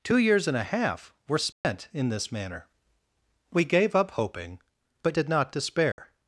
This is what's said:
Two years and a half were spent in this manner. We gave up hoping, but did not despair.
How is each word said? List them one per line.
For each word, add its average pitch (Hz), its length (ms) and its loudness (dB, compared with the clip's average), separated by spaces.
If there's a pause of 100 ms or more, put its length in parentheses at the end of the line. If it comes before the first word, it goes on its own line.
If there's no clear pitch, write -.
Two 240 140 2
years 214 300 4
and 139 100 0
a 113 60 -2
half 175 500 -4 (140)
were 147 100 0
spent - 560 -6
in 131 160 -2
this 107 220 -4
manner. 95 360 -8 (840)
We 170 120 2
gave 190 300 2
up 190 160 2
hoping, 92 480 -4 (440)
but 165 140 0
did 151 160 0
not 151 240 0
despair. - 560 -2 (200)